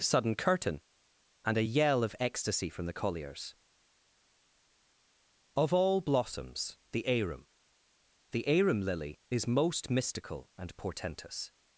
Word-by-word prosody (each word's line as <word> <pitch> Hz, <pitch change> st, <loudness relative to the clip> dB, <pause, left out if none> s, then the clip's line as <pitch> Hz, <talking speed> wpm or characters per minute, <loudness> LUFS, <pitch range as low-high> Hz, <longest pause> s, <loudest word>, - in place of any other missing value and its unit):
Sudden 115 Hz, -1 st, +4 dB
curtain, 185 Hz, -, +1 dB, 0.6 s
and 110 Hz, 0 st, +2 dB
a 110 Hz, -, +4 dB
yell 130 Hz, +3 st, +4 dB
of 105 Hz, -2 st, -1 dB
ecstasy 105 Hz, -7 st, 0 dB
from 85 Hz, +2 st, -7 dB
the 85 Hz, -, -5 dB
colliers. 85 Hz, -9 st, -5 dB, 2.0 s
Of 150 Hz, +4 st, +3 dB
all 190 Hz, +1 st, +5 dB
blossoms, 125 Hz, -, -1 dB
the 115 Hz, -, -2 dB
arum, 100 Hz, -, 0 dB, 0.8 s
the 115 Hz, +2 st, -2 dB
arum 155 Hz, -, +5 dB
lily 80 Hz, -6 st, -4 dB
is 120 Hz, -3 st, 0 dB
most 145 Hz, +8 st, +2 dB
mystical 125 Hz, 0 st, -2 dB
and -, -, -11 dB
portentous. -, -, -7 dB
115 Hz, 115 wpm, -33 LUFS, 90-145 Hz, 2.0 s, all